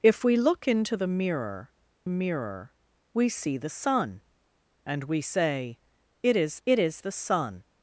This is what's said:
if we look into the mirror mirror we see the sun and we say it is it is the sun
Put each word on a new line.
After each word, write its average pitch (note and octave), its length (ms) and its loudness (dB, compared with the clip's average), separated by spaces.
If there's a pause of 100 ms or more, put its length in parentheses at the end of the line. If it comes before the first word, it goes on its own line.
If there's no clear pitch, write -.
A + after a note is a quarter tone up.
if A3 220 6
we A#3+ 120 6
look C4 320 2
into A3 300 0
the F#3 100 0
mirror C#3+ 640 -2 (360)
mirror C#3 640 -4 (400)
we A#3+ 140 2
see - 300 -2
the C#3+ 120 -6
sun D#3+ 520 -2 (680)
and C#3+ 160 -4
we D#3 180 -2
say C#3 580 -2 (440)
it B3 140 4
is D#3 300 -2
it B3+ 140 4
is D#3+ 240 0
the G3 100 -6
sun A#2+ 540 -4 (160)